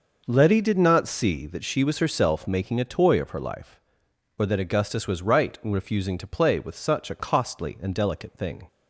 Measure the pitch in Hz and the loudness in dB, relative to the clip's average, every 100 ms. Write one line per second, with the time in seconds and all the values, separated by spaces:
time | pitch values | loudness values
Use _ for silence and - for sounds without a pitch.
0 | _ _ - 120 160 220 214 190 170 165 | _ _ 0 4 6 6 2 4 6 4
1 | - - 104 73 73 85 - 131 135 151 | 2 0 0 0 -6 -8 -4 0 0 0
2 | 160 - 87 78 - 92 98 117 123 - | -2 2 2 2 0 -2 -2 -4 -2 2
3 | 180 104 69 78 64 - - _ _ _ | 2 2 0 -8 -8 -10 -16 _ _ _
4 | _ _ _ - 101 98 90 107 104 117 | _ _ _ -6 -2 0 0 -2 0 -4
5 | - 87 95 139 131 - 110 101 - 104 | -4 -4 2 2 2 -6 -4 -4 -2 -4
6 | 95 90 - - 160 87 - - - 151 | -2 -4 -8 0 2 2 -4 -8 -4 -4
7 | - 160 - 143 123 - 78 - 98 92 | -4 -12 -2 -2 -2 -6 -8 -6 -6 -2
8 | 101 78 - _ 90 65 - _ | -2 -4 -10 _ -8 -8 -18 _